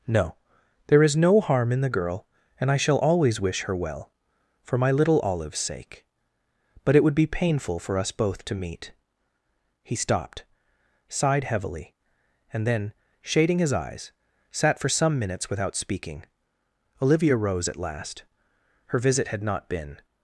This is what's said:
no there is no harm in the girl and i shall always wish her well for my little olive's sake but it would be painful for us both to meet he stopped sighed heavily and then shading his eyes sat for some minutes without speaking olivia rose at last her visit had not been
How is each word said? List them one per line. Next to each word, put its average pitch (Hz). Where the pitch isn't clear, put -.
no 101
there 147
is 147
no 175
harm 123
in 127
the 135
girl 90
and 131
i 139
shall 139
always 147
wish 95
her 98
well 80
for -
my 127
little 156
olive's 85
sake -
but 143
it 147
would 151
be 156
painful 147
for 95
us 95
both 101
to 110
meet 90
he -
stopped -
sighed 139
heavily 98
and 110
then 110
shading 165
his 156
eyes 73
sat -
for 139
some 156
minutes 95
without 98
speaking 82
olivia 147
rose 95
at 71
last 78
her 131
visit 127
had 101
not 104
been 73